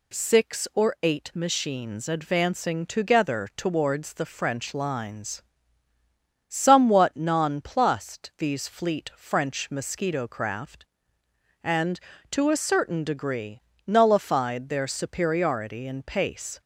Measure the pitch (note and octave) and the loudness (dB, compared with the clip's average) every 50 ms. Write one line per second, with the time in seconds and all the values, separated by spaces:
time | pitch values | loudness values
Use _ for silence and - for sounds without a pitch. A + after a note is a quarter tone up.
0 | _ _ - - - - A#3 A3+ A3+ _ - - - - _ - G#3+ A3 - _ | _ _ -8 -6 0 6 6 4 4 _ -6 -8 -8 -2 _ 2 2 2 0 _
1 | - E3 D3+ D3 _ - _ F3 E3+ F3 - - - D#3 C3+ B2+ A#2+ A2+ G2+ G#2+ | 0 0 0 0 _ -10 _ -6 -4 -2 -2 -4 -4 -4 -6 -6 -6 -6 -8 -8
2 | - - E3 D#3+ D#3 - F#3 F3 F3 F3+ F3+ - - F3 E3 E3 E3+ - - A3 | -6 -6 -6 -6 -4 -2 0 2 2 0 -2 -4 -4 -4 -4 -4 -6 -4 -2 -4
3 | G#3 - A#3+ A#3 G#3 - B2 A2 G2 - _ - - G3 E3+ D#3+ D3+ C#3 C#3 D3 | 2 4 4 4 4 2 -2 -4 -4 -6 _ -4 -4 0 0 2 2 2 0 -2
4 | D3+ - - - E3 - - - F3+ D3 A#2+ A#2 - - - C#3+ C#3 C#3+ C3+ A#2+ | -4 -10 -8 -8 -8 -8 -6 -4 -2 -2 -2 -2 -6 -6 -6 -4 -4 -2 -4 -4
5 | A2 G#2 G#2 G#2+ G2+ - - - _ _ _ _ _ _ _ _ _ _ _ _ | -6 -8 -10 -10 -10 -10 -12 -12 _ _ _ _ _ _ _ _ _ _ _ _
6 | _ _ _ _ _ _ _ _ _ _ - - - C4 C4+ C4+ B3+ A#3 G#3 F#3+ | _ _ _ _ _ _ _ _ _ _ -8 2 6 8 8 8 8 8 8 6
7 | F3+ - _ C#3 D#3+ E3 E3 E3 D#3 D3 C#3+ C#3+ - - - C4 B3+ G3+ C3 G#2 | 6 6 _ -2 0 0 2 2 2 2 0 -4 -8 -4 0 2 2 2 2 0
8 | - - - - - - _ _ D#3+ D3 C#3+ C3 - - - - F3 E3+ D#3+ C#3+ | -6 -16 -18 -18 -20 -20 _ _ -4 -4 -2 -4 -6 -10 -8 -4 -4 -2 -2 -4
9 | - - - _ - - - F3 C#3+ C#3 - - - - C#3+ C#3 C3+ - - - | -6 -12 -20 _ -8 -2 0 0 0 0 -4 -8 -8 -6 -8 -8 -6 -8 -6 -4
10 | G3+ F#3+ D#3+ C#3 A#2+ A2+ - - A#2+ G#2+ G2 G#2 C3 - - - - _ _ _ | -4 -4 -2 -4 -6 -6 -6 -6 -4 -4 -4 -6 -10 -14 -16 -20 -20 _ _ _
11 | _ _ _ _ _ _ _ _ _ _ _ _ - D#3+ E3 D#3+ D#3+ F3 F3+ - | _ _ _ _ _ _ _ _ _ _ _ _ -4 -2 0 0 0 -2 -4 -6
12 | - - - - _ _ - - C#4+ D4+ D#4 - - - F#4+ F#4+ - - E3+ E3 | -10 -20 -20 -20 _ _ -2 0 2 2 2 0 0 0 2 0 2 0 -2 -2
13 | D3+ D#3+ D3+ C3+ - C#3 C3 A#2+ G#2+ G#2 G#2 - _ _ _ _ _ - G3+ A3+ | -2 -2 -4 -4 -4 -4 -4 -4 -6 -10 -14 -16 _ _ _ _ _ 4 6 6
14 | A3+ A3 G#3+ G3 - - D#3+ C3+ B2+ B2 B2 B2 B2+ C#3 D3 C#3 C3+ C3 - - | 8 8 6 4 4 2 0 2 2 0 -4 -6 -6 -4 -2 -2 -2 -4 -4 -6
15 | F3 - - - F3 D#3+ D#3+ E3+ F3+ D#3+ C3 A2 G#2+ A2 A2 A#2 B2+ C3 C3 C3+ | -6 -6 -2 -2 0 0 2 2 0 0 0 -2 -4 -8 -10 -10 -8 -8 -8 -10
16 | C3 - - G3+ E3+ G#2 D#2 - - - - - _ | -10 -6 -2 -2 -2 -2 -4 -10 -12 -12 -14 -14 _